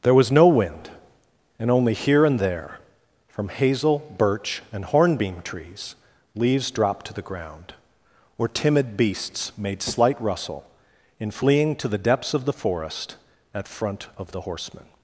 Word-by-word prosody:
There 125 - +6
was 130 0 +6
no 155 +5 +9
wind, 110 - +2 0.7
and 115 - -2
only 125 -2 +4
here 145 +7 +4
and 135 -5 +2
there, 90 -6 -4 0.5
from 100 -1 -6
hazel, 145 +6 0
birch, 100 +1 -1
and 100 -3 -9
hornbeam 140 - +2
trees - - -11 0.4
leaves 125 +3 +1
dropped 100 -4 -1
to - - -12
the - - -9
ground, 80 -2 -13 0.6
or 115 - 0
timid 140 -6 +1
beasts 105 -6 -1
made 100 -1 -5
slight 120 +4 +2
rustle 100 -6 -5 0.5
in 105 -2 -6
fleeing 145 +6 +2
to 130 - -4
the 105 -3 -2
depths 120 +7 0
of 145 -4 -1
the 145 - 0
forest 80 - -5 0.4
at - - -7
front 100 -3 -7
of - - -12
the - - -8
horsemen. - - -10
120 Hz, 155 wpm, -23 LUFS, 100-140 Hz, 0.7 s, no